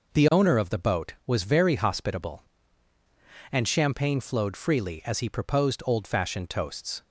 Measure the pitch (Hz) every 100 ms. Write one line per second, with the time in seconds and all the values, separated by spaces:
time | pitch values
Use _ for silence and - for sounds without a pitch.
0 | _ - 147 175 196 120 98 101 110 90
1 | - - - 120 95 151 180 135 107 -
2 | - 92 85 73 _ _ _ _ _ _
3 | _ _ _ - - 135 110 - 147 127
4 | 143 139 - 120 101 - - 143 92 80
5 | - 110 117 - - 143 143 - - 113
6 | - 110 90 101 90 - 76 - - -
7 | _